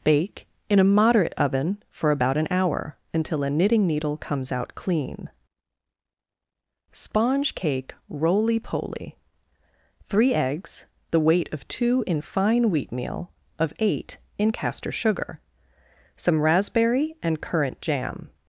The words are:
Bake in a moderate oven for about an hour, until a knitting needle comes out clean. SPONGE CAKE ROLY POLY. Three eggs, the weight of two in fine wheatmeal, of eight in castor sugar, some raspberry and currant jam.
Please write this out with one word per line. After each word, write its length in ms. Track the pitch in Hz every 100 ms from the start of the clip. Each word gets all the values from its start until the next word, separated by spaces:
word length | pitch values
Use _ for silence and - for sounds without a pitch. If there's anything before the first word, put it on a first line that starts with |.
Bake 440 | - 147 185 - - _ _
in 120 | 202
a 40 |
moderate 500 | 190 202 220 233 175 -
oven 460 | 143 135 151 208 _
for 180 | - 156
about 260 | 143 127
an 120 | 143 156
hour, 480 | 180 185 - - - _
until 300 | 160 156 147
a 60 | 139
knitting 360 | 147 196 226
needle 320 | 185 147 151 151
comes 340 | - 139 131
out 220 | 127 -
clean. 560 | - - 165 127 - 147 _ _ _ _ _ _ _ _ _ _ _ _ _ _ _ _
SPONGE 640 | - - 214 240 277 285
CAKE 380 | - 156 131 131 - _
ROLY 500 | 143 160 196 226 226
POLY. 560 | - - - - - - _ _ _ _ _ _ _ _ -
Three 240 | 202 254
eggs, 540 | 160 131 151 - - - _ _
the 80 | 165
weight 300 | 156 175 -
of 140 | 151 -
two 360 | - 240 254 -
in 140 | 156
fine 500 | - - 202 233 233
wheatmeal, 580 | 160 - 123 120 - 175 _ _ -
of 140 | 160 -
eight 400 | 220 143 - - _ -
in 140 | 214
castor 400 | - 127 - -
sugar, 480 | - 220 196 - - _ _ _ _ _ _ _ -
some 240 | - 160
raspberry 760 | 156 170 202 226 226 247 311 -
and 200 | 170 160
currant 400 | - 165 139 -
jam. 500 | - 139 120 - - _ _